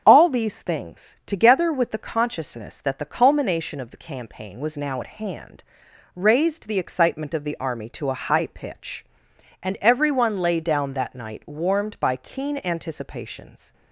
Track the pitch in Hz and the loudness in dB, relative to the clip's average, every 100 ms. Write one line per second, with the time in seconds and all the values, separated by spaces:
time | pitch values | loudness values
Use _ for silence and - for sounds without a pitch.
0 | - 262 339 254 220 - - 156 85 - | 10 10 8 2 -2 -4 -4 -4 -4 -12
1 | - - - 185 226 269 339 269 247 208 | -14 -12 -6 4 6 6 2 0 -2 -2
2 | - 226 233 - 151 117 98 - 139 - | -4 -2 0 -2 -6 -8 -10 -4 -4 -4
3 | 151 - 254 294 240 165 - 143 117 - | -8 4 4 6 0 -2 -2 -8 -10 -12
4 | - 135 117 - 107 101 151 147 143 131 | -10 -10 -10 -12 -12 -6 -4 -4 -4 -4
5 | - - 208 127 - - _ _ - - | -6 -8 -6 -6 -12 -20 _ _ -20 -20
6 | _ - 196 247 330 - 208 202 175 - | _ 0 4 4 2 -2 -2 -2 -2 2
7 | 170 - 151 156 147 - 131 120 107 - | 2 2 -4 -4 -4 -4 -4 -4 -8 -4
8 | 139 131 - 156 160 - 107 - - - | -4 -4 0 0 0 -8 -12 -10 -10 -12
9 | _ _ _ _ - _ 185 175 220 247 | _ _ _ _ -20 _ -6 2 2 4
10 | 302 262 233 202 175 165 160 147 139 131 | 2 2 0 2 0 0 0 0 0 -4
11 | 123 127 110 110 - 147 175 196 214 - | -6 -6 -10 -10 -12 -4 0 0 -2 -2
12 | 135 127 - - 285 285 175 165 - - | -2 -2 -6 -6 -4 -4 -4 -4 -4 -6
13 | - 123 113 - 113 110 - _ _ | -8 -8 -10 -12 -16 -14 -14 _ _